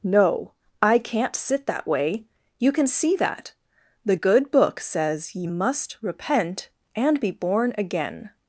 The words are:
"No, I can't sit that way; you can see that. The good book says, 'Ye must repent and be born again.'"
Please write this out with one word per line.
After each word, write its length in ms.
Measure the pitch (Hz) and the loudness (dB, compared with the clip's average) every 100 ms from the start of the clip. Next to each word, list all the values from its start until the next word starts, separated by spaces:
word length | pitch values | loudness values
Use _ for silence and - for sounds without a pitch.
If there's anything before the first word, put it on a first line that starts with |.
"No, 500 | 190 202 185 - - _ _ _ | 4 4 4 0 -8 _ _ _
I 180 | 208 233 | 2 2
can't 360 | 233 226 240 | 0 -4 -4
sit 320 | - - 277 - | -6 -4 -2 -2
that 180 | 135 | -6
way; 400 | - 139 147 220 - _ _ _ | -4 -2 -2 -4 -10 _ _ _
you 120 | 262 | 0
can 160 | 277 269 | 2 0
see 280 | - 311 370 | 0 0 0
that. 360 | - - - _ _ _ _ _ | -2 -4 -16 _ _ _ _ _
The 120 | 208 | -2
good 360 | 185 190 226 285 | 0 4 4 4
book 300 | 285 180 - | 4 4 0
says, 560 | - 170 156 156 - 185 | -8 -2 -2 -4 -8 -8
'Ye 120 | |
must 540 | 175 175 202 285 - - | -6 -2 -2 -2 -10 -8
repent 680 | 214 - - 277 170 185 - _ _ | -8 -8 -2 0 0 -6 -14 _ _
and 240 | - 277 294 | -2 0 2
be 120 | 202 | 0
born 420 | - 175 208 240 220 | -2 0 0 0 -2
again.'" 540 | 185 175 123 82 208 _ | -4 -2 -4 -8 -14 _